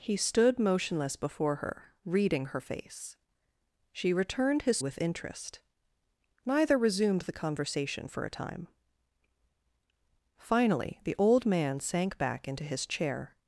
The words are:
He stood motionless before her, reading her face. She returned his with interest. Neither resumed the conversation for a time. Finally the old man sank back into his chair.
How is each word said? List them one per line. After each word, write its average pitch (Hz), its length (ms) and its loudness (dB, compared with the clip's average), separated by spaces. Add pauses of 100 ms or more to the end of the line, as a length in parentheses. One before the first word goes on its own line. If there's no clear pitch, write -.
He 208 160 0
stood 240 400 4
motionless 185 580 0
before 147 420 -2
her, - 360 -10 (120)
reading 170 420 2
her 135 140 -6
face. - 560 -12 (760)
She 180 200 0
returned 262 500 0
his 233 160 2
with - 240 -6
interest. - 600 -6 (840)
Neither 294 320 4
resumed 202 460 2
the - 100 -10
conversation 147 760 -4
for - 180 -6
a - 100 -10
time. - 320 -10 (1700)
Finally 226 680 2
the - 140 -4
old 226 300 6
man 151 320 2
sank 180 400 -2
back 123 280 -4
into 135 160 -6
his 147 220 -6
chair. 131 480 -4 (140)